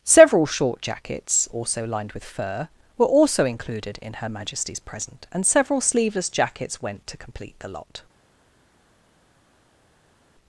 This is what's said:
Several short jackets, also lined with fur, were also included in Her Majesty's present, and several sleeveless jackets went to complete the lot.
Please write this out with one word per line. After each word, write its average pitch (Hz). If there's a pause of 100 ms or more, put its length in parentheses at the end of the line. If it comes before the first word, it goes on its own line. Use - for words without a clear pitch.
Several 214
short -
jackets, -
also 117
lined 107
with 104
fur, 104 (300)
were 240
also 277
included 113
in 110
Her 110
Majesty's 104
present, -
and 185
several 277
sleeveless 214
jackets -
went 104
to -
complete -
the 98
lot. - (2500)